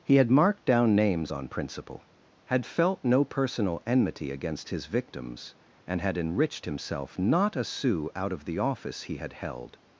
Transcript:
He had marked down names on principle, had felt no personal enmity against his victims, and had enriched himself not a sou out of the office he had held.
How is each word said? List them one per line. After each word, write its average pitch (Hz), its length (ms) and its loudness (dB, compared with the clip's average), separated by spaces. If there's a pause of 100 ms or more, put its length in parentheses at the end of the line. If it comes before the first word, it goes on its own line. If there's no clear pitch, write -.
He 139 120 4
had 127 160 6
marked 165 340 4
down 120 300 6
names 95 360 2
on 69 200 -6
principle, - 580 -8 (420)
had 127 200 0
felt 180 380 0
no 127 200 4
personal 120 640 -2
enmity 107 440 2
against 73 380 -6
his 78 180 -6
victims, 67 680 -6 (320)
and 87 160 -2
had 90 160 -2
enriched 87 480 -2
himself 71 520 -6
not 165 380 2
a 123 80 -2
sou 87 500 -2
out 95 180 -2
of 78 120 -8
the 82 140 -4
office 120 460 -4
he 78 120 -8
had 71 160 -8
held. 62 460 -10 (220)